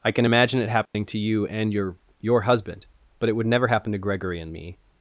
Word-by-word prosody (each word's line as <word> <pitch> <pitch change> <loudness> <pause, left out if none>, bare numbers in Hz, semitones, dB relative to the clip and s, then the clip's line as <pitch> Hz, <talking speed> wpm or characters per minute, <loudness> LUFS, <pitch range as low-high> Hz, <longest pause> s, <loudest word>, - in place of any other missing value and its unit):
I - - +3
can 120 - +2
imagine 120 +2 +5
it 110 - -2
happening 110 -2 -1
to 110 - -5
you 105 -1 0
and 110 0 -3
your 95 -3 -3 0.2
your 115 +1 +2
husband. 120 -3 0 0.3
But 115 - 0
it - - +3
would 115 0 -2
never 120 +2 +4
happen 115 -3 +1
to 100 - -3
Gregory 95 -3 -4
and 80 0 -12
me. 85 +3 -14
110 Hz, 240 wpm, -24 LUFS, 100-115 Hz, 0.3 s, imagine